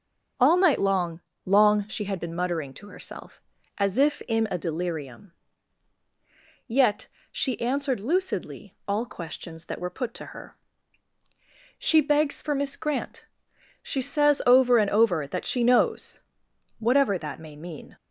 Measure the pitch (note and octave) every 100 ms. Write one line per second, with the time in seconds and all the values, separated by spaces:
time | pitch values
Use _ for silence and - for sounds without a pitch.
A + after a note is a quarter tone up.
0 | _ _ _ _ C4 F4+ F4+ - G3 F#3+
1 | E3+ E3 _ _ - G3+ G#3+ G#3 G#3 -
2 | G3+ F#3 F3 E3+ F3+ E3+ C#3 C#3+ G3+ -
3 | - - - - _ _ _ - G3+ F#3+
4 | D4 - - A3+ A3+ F3 E3+ D#3 F3+ D#3+
5 | C3+ A2+ G#2+ _ _ _ _ _ _ _
6 | _ _ _ _ _ _ _ A#3+ A#3+ G#3
7 | - _ _ - - A#3+ A#3 C#4 C#4 A3+
8 | A3 F4+ - F#3+ D#3 C#3 - _ - G#3
9 | A#3 - D#3+ - - D#3+ - D#3 F3+ -
10 | - - D3 B2 A#2 _ _ _ _ _
11 | _ _ _ _ _ _ _ _ - D#4
12 | C#4 D4 D4+ - - C#4 C#4 - D4+ C4+
13 | - - _ _ _ _ _ _ - C4+
14 | B3+ - D4 D4 - B3+ B3 A#3 G#3 G#3+
15 | A3+ E3 C#3+ F#3 - B3 A#3+ B3 F3+ -
16 | - - _ _ _ _ _ _ A3 C4+
17 | B3+ F#3+ D3+ C#3 D#3+ D3 E3 D#3 - E3+
18 | _